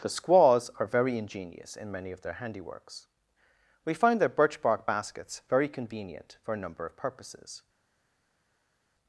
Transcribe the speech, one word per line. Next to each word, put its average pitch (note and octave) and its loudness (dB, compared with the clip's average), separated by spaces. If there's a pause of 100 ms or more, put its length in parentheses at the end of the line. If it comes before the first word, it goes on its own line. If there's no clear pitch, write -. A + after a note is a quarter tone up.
The - -4
squaws D3 6
are A2 0
very B2 0
ingenious F#2+ -12
in G#2 -10
many F#2 -8
of F#2 -12
their F2 -8
handiworks. G2+ -12 (800)
We D#3+ -2
find A#3 4
their D#3 4
birch D3+ 2
bark A2 0
baskets - -6
very C#3 2
convenient A2 -10
for A2+ -8
a G#2+ -4
number E2+ -8
of - -14
purposes. - -12 (1500)